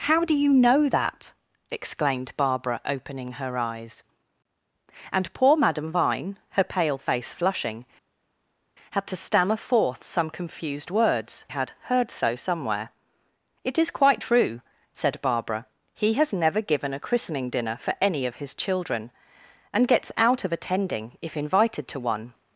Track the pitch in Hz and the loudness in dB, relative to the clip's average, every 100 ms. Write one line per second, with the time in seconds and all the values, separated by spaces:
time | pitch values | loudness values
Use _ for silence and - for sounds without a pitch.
0 | - 330 339 294 285 269 240 277 294 139 | 2 2 4 2 6 6 6 6 4 2
1 | 110 - - _ _ _ _ - - - | 0 -4 -16 _ _ _ _ -8 -6 0
2 | 147 131 131 - 135 131 127 117 - 139 | 0 0 -4 0 0 0 -2 -4 -4 -6
3 | - 135 123 120 131 123 117 113 117 - | -6 -8 -8 -6 -4 -2 -2 -4 -10 -14
4 | _ _ _ _ _ _ _ _ _ - | _ _ _ _ _ _ _ _ _ -20
5 | - 190 185 - 262 320 208 151 160 175 | -6 -4 -4 2 4 6 2 0 -2 0
6 | 139 120 170 196 _ - 185 190 156 135 | 0 0 -4 -10 _ -2 0 0 0 0
7 | - 127 - - 175 185 117 110 - _ | -2 -2 -2 0 0 0 -6 -8 -14 _
8 | _ _ _ _ _ _ _ _ - 196 | _ _ _ _ _ _ _ _ -6 -6
9 | - 180 - 202 185 214 - 240 147 127 | -4 -6 2 2 4 0 2 4 4 -2
10 | - - 156 - 170 - 156 143 - 196 | -4 -2 -2 -4 -10 -6 -6 -6 -4 0
11 | 220 120 113 - - 143 131 - - 254 | 2 0 -4 -8 -6 -4 -4 -6 -2 0
12 | 247 - 120 123 - 170 123 104 110 _ | 0 0 0 0 -2 -2 -2 -4 -6 _
13 | _ _ _ _ _ _ 254 262 330 - | _ _ _ _ _ _ -2 0 0 4
14 | 277 254 - 240 160 117 _ _ _ - | 2 2 2 2 2 -4 _ _ _ -2
15 | 147 - 135 120 113 110 - _ _ _ | -2 0 0 0 0 -6 -6 _ _ _
16 | 214 226 302 185 160 180 214 147 139 139 | 0 2 0 2 2 0 0 -2 0 -6
17 | - 240 - 143 127 127 113 117 - - | -2 -2 0 -4 -2 -2 -4 -4 -6 0
18 | 202 147 127 - 139 - - 185 170 117 | 0 0 -4 -6 -10 -6 -2 -2 -2 -4
19 | 110 _ _ - - _ _ 208 247 254 | -6 _ _ -20 -20 _ _ 0 4 4
20 | - - 226 254 165 165 - 190 190 113 | 2 2 2 2 -2 -4 -2 0 0 -4
21 | 110 - 165 156 147 190 226 - 131 139 | -6 -10 -8 -4 2 4 4 0 -8 -4
22 | 120 107 120 _ _ | -2 -2 -6 _ _